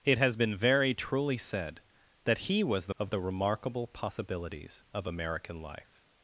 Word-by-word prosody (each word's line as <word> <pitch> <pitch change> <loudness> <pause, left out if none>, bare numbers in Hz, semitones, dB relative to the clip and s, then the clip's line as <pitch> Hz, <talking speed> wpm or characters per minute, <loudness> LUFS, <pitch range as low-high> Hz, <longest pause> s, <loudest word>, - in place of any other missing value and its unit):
It 135 -3 +6
has 130 -1 +5
been 110 -2 +2
very 130 +3 +6
truly 135 -1 0
said, 110 - -4 0.4
that 115 +8 +2
he 205 +2 +4
was 95 - 0
the 100 - -4
of 105 -1 -3
the 105 - 0
remarkable 105 +6 -1
possibilities 95 - -7
of - - -5
American 85 -1 -5
life. 75 -1 -14
105 Hz, 165 wpm, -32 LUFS, 90-130 Hz, 0.4 s, It